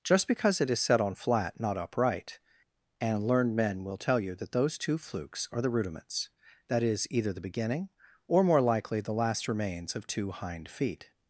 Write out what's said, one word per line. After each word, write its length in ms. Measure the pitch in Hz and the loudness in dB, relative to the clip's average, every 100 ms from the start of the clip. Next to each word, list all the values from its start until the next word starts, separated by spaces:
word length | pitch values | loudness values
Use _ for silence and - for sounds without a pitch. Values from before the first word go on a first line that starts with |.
Just 240 | - 190 - | 4 2 4
because 320 | 240 214 185 | 2 2 2
it 120 | 131 | 2
is 80 | 117 | 2
set 220 | - 120 | 4 4
on 120 | 101 | 4
flat, 460 | 92 - 117 90 - | 0 0 2 0 -4
not 180 | 110 95 | -4 -2
upright: 640 | 87 - 127 92 - - _ _ _ _ _ _ | -4 0 0 0 -8 -18 _ _ _ _ _ _
and 280 | 113 107 107 | -2 0 2
learned 280 | 127 123 | 2 2
men 280 | 110 110 95 | 2 0 -2
will 140 | 95 95 | -6 -4
tell 220 | - 123 | 0 0
you 140 | 95 | 0
that 160 | 90 95 | -6 -4
those 280 | 123 143 - | 0 0 -2
two 180 | - 156 | -4 -4
flukes 500 | - 95 69 - - | -4 -8 -8 -10 -6
are 100 | 117 | -2
the 80 | 123 | 0
"rudiments" 600 | 117 95 80 _ - - _ - - _ | 0 -2 -6 _ -8 -8 _ -20 -20 _
that 140 | 120 | 2
is, 240 | 117 107 - | 2 0 0
either 220 | 120 107 | 0 0
the 80 | 90 | -4
beginning, 500 | 92 117 113 143 190 _ - _ - | -6 -4 -2 -2 -6 _ -20 _ 2
or 160 | 175 | 4
more 200 | 190 151 | 6 6
likely 380 | 123 113 - 110 | 6 2 0 -4
the 120 | 104 | -2
last 360 | 110 117 110 - | 0 0 0 -2
remains 460 | 107 104 87 85 | -2 -2 -4 -6
of 120 | 113 - | -8 -6
two 240 | - 101 | -4 -4
hind 400 | 92 90 85 82 | -6 -8 -8 -12
feet. 400 | - 131 78 - _ | -4 -4 -4 -14 _